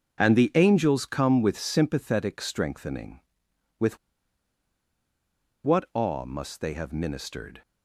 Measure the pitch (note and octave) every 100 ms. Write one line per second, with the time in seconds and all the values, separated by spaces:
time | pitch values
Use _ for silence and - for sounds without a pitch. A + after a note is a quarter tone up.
0 | _ - G#2+ A2 B2 D#3+ F#3+ G3 D3+ C#3
1 | - - C3 C3 G#2+ - - - D#3 D3
2 | - A2 G2+ - - - D#2 C2+ D#2+ C2
3 | G#1+ G#1+ _ _ _ _ _ _ A2+ -
4 | _ _ _ _ _ _ _ _ _ _
5 | _ _ _ _ _ _ C3+ F3 - A#2
6 | G#2+ C#2+ B1+ C#2 C2+ - E2 D2+ D#2+ D#2
7 | E2 C2+ - - A#1 - _ _